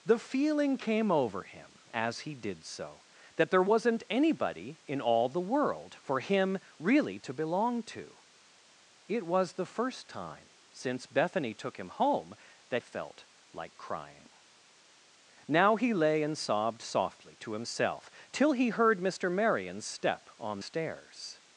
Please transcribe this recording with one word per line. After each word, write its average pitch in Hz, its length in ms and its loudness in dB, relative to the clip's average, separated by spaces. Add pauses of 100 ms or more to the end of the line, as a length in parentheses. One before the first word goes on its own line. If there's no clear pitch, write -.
The 220 160 4
feeling 285 580 2
came 220 340 2
over 113 320 2
him - 380 -18 (120)
as 113 280 -2
he 151 120 -10
did 104 300 -8
so, 76 400 -12 (320)
that 160 160 4
there 185 100 6
wasn't 226 480 4
anybody 139 800 0
in 139 120 -2
all 117 300 4
the 180 180 -4
world 214 540 -2
for 131 180 0
him 190 380 2 (220)
really 156 400 2
to 139 140 -10
belong 190 500 -2
to. - 340 -14 (920)
It 196 200 -2
was 185 260 2
the 185 120 -4
first - 420 -4
time - 420 -12 (220)
since 127 340 -6
Bethany 135 480 0
took - 240 -8
him 95 120 -10
home 101 440 0 (360)
that 120 140 -2
felt - 420 -10 (280)
like 82 240 -12
crying. 73 520 -12 (1160)
Now 190 300 6
he 233 180 0
lay 156 260 4
and 151 160 -2
sobbed 110 460 0
softly - 540 -2
to - 160 -8
himself 107 580 -4 (200)
till 294 200 2
he 247 180 2
heard 220 320 2
Mister 185 300 -2
Marion's 117 560 0
step - 420 -4 (100)
on 104 240 -6
stairs. - 760 -10 (160)